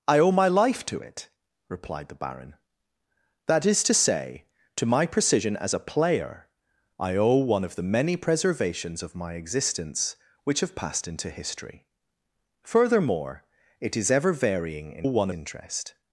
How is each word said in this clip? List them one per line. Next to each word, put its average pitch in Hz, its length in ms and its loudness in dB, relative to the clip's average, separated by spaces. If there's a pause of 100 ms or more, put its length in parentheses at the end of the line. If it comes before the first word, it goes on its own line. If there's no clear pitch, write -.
"I 147 120 6
owe 180 120 6
my 190 160 4
life 202 400 2
to - 120 -6
it," - 300 -14 (400)
replied 78 400 -8
the 71 80 -16
Baron. 65 380 -8 (920)
"That 156 200 4
is 208 180 4
to - 100 4
say 67 520 0 (300)
to 123 120 0
my 127 180 4
precision 107 500 2
as 95 200 -2
a 87 100 -4
player 151 640 -2 (500)
I 92 160 -2
owe 110 200 4
one 120 280 2
of 87 120 -8
the - 80 -4
many 131 340 0
preservations 117 840 -2
of 87 120 -12
my 87 180 -6
existence 85 840 -4 (280)
which 143 180 0
have 185 140 -4
passed - 320 -6
into 85 220 -8
history. - 560 -12 (800)
Furthermore 139 800 2 (360)
it 110 160 -4
is 107 140 0
ever 139 240 4
varying 82 580 -2
in - 140 -8
one 113 300 2
interest. - 640 -10 (200)